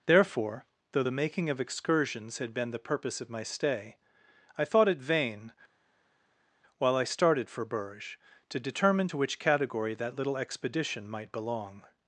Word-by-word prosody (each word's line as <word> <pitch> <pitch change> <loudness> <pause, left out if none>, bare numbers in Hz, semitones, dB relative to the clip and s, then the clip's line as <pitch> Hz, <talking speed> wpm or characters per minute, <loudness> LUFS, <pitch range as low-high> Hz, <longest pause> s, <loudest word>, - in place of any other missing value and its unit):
Therefore, 160 - +5 0.3
though 140 - +2
the 130 -1 +1
making 155 +5 -1
of 135 -2 -1
excursions 125 -6 0
had 120 -4 -6
been 120 -1 -2
the 115 - -5
purpose 145 +5 -3
of 120 - -9
my 115 -1 -7
stay, - - -2 0.6
I 150 - +2
thought 220 +4 +7
it 180 - +2
vain, 125 -7 0 1.3
while 130 0 +4
I 130 - +3
started 160 +2 +3
for 115 - -5
Bourges, 105 -2 -7 0.3
to - - -3
determine 195 +7 +3
to 155 - -6
which 140 -1 0
category 130 -8 +2
that 120 +3 -5
little 135 -1 -2
expedition 130 -4 -3
might 110 0 -9
belong. 110 -3 -6
130 Hz, 160 wpm, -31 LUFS, 115-150 Hz, 1.3 s, thought